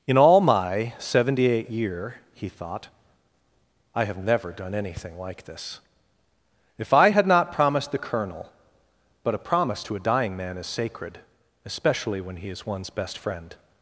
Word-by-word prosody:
"In 130 Hz, -1 st, +3 dB
all 175 Hz, +8 st, +10 dB
my 105 Hz, -, +2 dB
seventy 125 Hz, +1 st, +2 dB
eight 115 Hz, -1 st, 0 dB
year," 110 Hz, -6 st, -6 dB
he -, -, -9 dB
thought, -, -, -11 dB, 1.0 s
"I 115 Hz, 0 st, 0 dB
have 100 Hz, -2 st, -7 dB
never 95 Hz, -2 st, 0 dB
done 95 Hz, +2 st, -11 dB
anything 90 Hz, -4 st, -7 dB
like 95 Hz, 0 st, -11 dB
this. -, -, -11 dB, 1.0 s
If 110 Hz, +4 st, -5 dB
I 140 Hz, +9 st, +9 dB
had 205 Hz, -1 st, +4 dB
not 175 Hz, -2 st, +5 dB
promised 145 Hz, -2 st, +1 dB
the 140 Hz, -, -1 dB
Colonel 105 Hz, -8 st, -6 dB, 0.7 s
but -, -, -1 dB
a -, -, -3 dB
promise -, -, -1 dB
to 105 Hz, -, -6 dB
a -, -, -9 dB
dying 115 Hz, -1 st, 0 dB
man 90 Hz, -1 st, -8 dB
is 90 Hz, -1 st, -10 dB
sacred, 115 Hz, -2 st, -7 dB, 0.5 s
especially 100 Hz, -3 st, -1 dB
when 95 Hz, 0 st, -11 dB
he 95 Hz, +4 st, -11 dB
is 95 Hz, -, -10 dB
one's 95 Hz, -3 st, -7 dB
best -, -, -7 dB
friend." 85 Hz, -5 st, -9 dB
110 Hz, 165 wpm, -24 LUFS, 95-130 Hz, 1.0 s, all